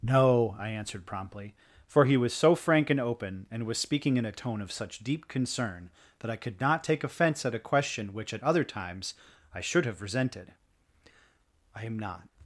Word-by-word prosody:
"No," 125 -4 +5
I 105 +1 -6
answered 105 -3 -8
promptly; 100 +1 -10 0.3
for 145 -1 +7
he 135 0 +6
was 120 -1 +1
so 160 +3 +7
frank 160 -3 +4
and 145 -2 +4
open, 100 -6 -4
and 115 0 -6
was 115 +1 -3
speaking 145 -3 +1
in 120 - 0
a 110 - -5
tone 110 -1 -6
of 95 -2 -10
such 110 - -8
deep 150 +6 -4
concern, 115 -9 -3 0.3
that 115 - -5
I - - -4
could 110 -3 -9
not 160 +4 +3
take 155 -2 +1
offence 165 -5 +1
at 125 - 0
a - - -4
question 140 -8 0
which 110 +1 -7
at 110 - -8
other 160 +2 +4
times 95 -5 -7 0.4
I - - -8
should 175 0 +2
have 105 -5 -6
resented. 125 +5 -3 1.2
"I 110 - -10
am 115 -1 -6
not." 100 -4 -8
115 Hz, 200 wpm, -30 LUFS, 105-140 Hz, 1.2 s, for